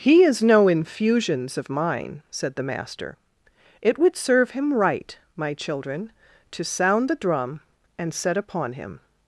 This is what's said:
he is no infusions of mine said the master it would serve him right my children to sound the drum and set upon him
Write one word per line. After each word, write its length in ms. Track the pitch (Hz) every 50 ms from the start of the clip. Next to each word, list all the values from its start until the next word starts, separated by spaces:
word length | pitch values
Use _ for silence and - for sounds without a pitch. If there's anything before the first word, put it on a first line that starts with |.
he 220 | - 254 311 349 370
is 180 | 320 240 -
no 260 | 214 226 220 214 202
infusions 920 | 190 175 160 160 - - - 214 220 233 240 220 - 156 127 123 131 - 147
of 100 | 131 -
mine 540 | 139 143 160 170 143 117 - 65 - 147 _ _
said 240 | - - - 143 135
the 100 | - 131
master 540 | 139 - - - - - - - - - _ _ _ _ _ _ _ _ _ _ _ _ _
it 160 | - 208 - -
would 180 | 320 359 -
serve 360 | - - - 247 254 254 -
him 200 | - 262 285 294
right 460 | 285 226 196 175 139 98 - - - _ _ _ _
my 160 | - 156 147
children 580 | 147 - - - 151 139 131 135 135 156 214 220 _ _ _ _ _ _ _ _
to 120 | - - 165
sound 460 | - - - 180 190 202 226 254 269
the 80 | 330
drum 420 | - - 180 160 135 123 123 147 151 _ _ _ _ _ _ _
and 180 | - 175 165 147
set 220 | - - 180 175
upon 380 | 202 202 - - 175 147 123 127
him 260 | 139 - 98 85 131 _ _ _ _ _